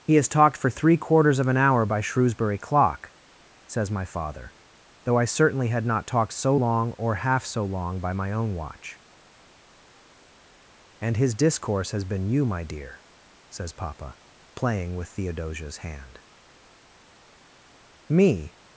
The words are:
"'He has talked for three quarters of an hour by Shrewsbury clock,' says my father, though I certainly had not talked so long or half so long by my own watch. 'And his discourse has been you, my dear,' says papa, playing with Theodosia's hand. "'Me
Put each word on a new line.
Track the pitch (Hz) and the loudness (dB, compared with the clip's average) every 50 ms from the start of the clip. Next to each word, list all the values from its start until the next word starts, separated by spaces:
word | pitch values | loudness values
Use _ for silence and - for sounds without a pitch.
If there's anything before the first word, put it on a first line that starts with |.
| _ | _
"'He | - 156 | 6 4
has | 151 131 | 4 4
talked | - - 151 151 151 - | 4 4 6 6 6 4
for | - - 131 | 2 -2 -2
three | - - - 160 170 | -2 2 4 4 4
quarters | 160 - - 160 160 151 151 139 131 | 4 4 4 4 6 6 6 4 4
of | 131 | 2
an | 131 131 | 2 2
hour | 131 135 139 131 120 110 | 4 4 4 4 4 2
by | 104 107 107 | 2 0 -2
Shrewsbury | 104 - - 127 127 123 110 - 113 107 101 | -2 -2 0 2 2 2 2 0 -2 -2 -2
clock,' | 98 - - 147 147 127 90 71 - - - - - _ _ - - - - - - _ | -4 -4 0 2 4 4 4 2 -4 -14 -20 -20 -20 _ _ -20 -20 -20 -20 -20 -20 _
says | - - 120 107 98 | -8 -4 -4 -2 -2
my | 104 95 92 | -2 -4 -6
father, | - - 87 80 76 73 67 60 - - - - - - - _ - - - _ | -4 -6 -6 -6 -6 -8 -10 -14 -18 -20 -20 -20 -20 -20 -20 _ -20 -20 -8 _
though | 123 120 | 0 2
I | 120 120 | 2 2
certainly | 113 - - 156 156 - 135 127 | 0 2 2 2 2 2 0 -2
had | 113 120 120 110 | 0 0 0 0
not | 120 113 101 - | 0 0 -2 -2
talked | - - 120 110 - - | 0 0 0 0 0 -4
so | - - 135 139 | -2 0 2 2
long | 143 123 117 117 113 113 120 - | 2 2 2 2 0 0 -2 -4
or | - 113 117 107 | -4 -2 -2 -2
half | 87 95 131 131 127 - | -2 0 0 0 0 -2
so | - - 117 104 | -4 -4 -4 -4
long | 98 95 92 87 87 92 92 | -2 -4 -4 -4 -4 -4 -4
by | 87 90 92 | -4 -4 -4
my | 98 95 98 | -4 -4 -4
own | 104 110 113 110 98 | -4 -2 -2 -2 -4
watch. | 85 78 73 - - - - - - _ _ - - _ _ _ _ _ _ _ _ _ _ - _ _ _ _ - _ - - - - _ - - - - - _ _ _ _ _ - _ - - | -6 -8 -10 -12 -16 -18 -18 -18 -20 _ _ -20 -20 _ _ _ _ _ _ _ _ _ _ -20 _ _ _ _ -20 _ -20 -20 -20 -20 _ -20 -20 -20 -20 -20 _ _ _ _ _ -20 _ -12 -6
'And | 107 113 113 | -4 -2 0
his | 104 139 131 110 | 2 0 0 2
discourse | 104 143 160 151 - - - 104 95 92 - | 2 2 2 2 0 -4 -2 -2 -2 -2 -2
has | - 104 98 | -4 -6 -4
been | 92 104 95 95 101 | -4 -4 -2 -2 0
you, | 120 143 143 | 0 0 0
my | 117 95 87 85 | 0 -2 -4 -6
dear,' | 78 78 73 69 65 69 - - _ - _ _ - - _ _ _ | -8 -10 -12 -12 -14 -18 -20 -20 _ -20 _ _ -20 -20 _ _ _
says | - - 92 82 - | -12 -10 -10 -10 -8
papa, | - 92 78 73 - 76 69 - - - - - - - _ _ | -8 -10 -10 -10 -12 -14 -16 -16 -18 -20 -20 -20 -20 -20 _ _
playing | - 135 120 110 98 87 87 90 | -4 -2 -2 -2 -2 -4 -4 -6
with | 90 87 - | -6 -8 -8
Theodosia's | - - 95 90 80 80 82 80 80 78 80 73 - | -6 -6 -4 -4 -4 -6 -6 -8 -8 -10 -10 -12 -12
hand. | - - 82 76 69 67 65 64 - _ _ - _ _ - - - - - - _ _ _ _ _ _ _ _ _ _ - _ _ _ _ - - _ _ - - - - - _ _ | -12 -12 -12 -12 -12 -16 -18 -20 -20 _ _ -20 _ _ -20 -20 -20 -20 -20 -20 _ _ _ _ _ _ _ _ _ _ -20 _ _ _ _ -20 -20 _ _ -20 -20 -20 -20 -20 _ _
"'Me | - 147 175 196 190 117 85 73 73 - _ - - - | 0 4 4 6 4 4 0 -4 -12 -14 _ -20 -20 -20